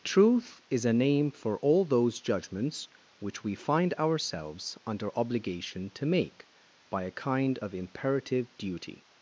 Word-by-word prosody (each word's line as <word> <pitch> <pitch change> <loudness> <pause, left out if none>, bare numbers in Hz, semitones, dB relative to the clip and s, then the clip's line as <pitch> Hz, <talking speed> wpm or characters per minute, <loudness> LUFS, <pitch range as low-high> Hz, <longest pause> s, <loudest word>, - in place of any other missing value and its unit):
Truth 230 +5 +5
is 130 -3 +1
a 120 -2 +4
name 145 +5 +4
for 110 -7 -4
all 155 +7 +5
those 120 - +2
judgments - - -3 0.3
which 100 +2 -8
we 105 -2 -2
find 160 - +2
ourselves 155 - -2
under 105 -2 -5
obligation 100 -5 -3
to 140 +8 -6
make 170 +1 0 0.4
by 95 - -2
a 90 0 -5
kind 130 -1 0
of 105 -1 -7
imperative 125 +7 -1
duty. 95 -4 -8
120 Hz, 145 wpm, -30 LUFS, 100-145 Hz, 0.4 s, Truth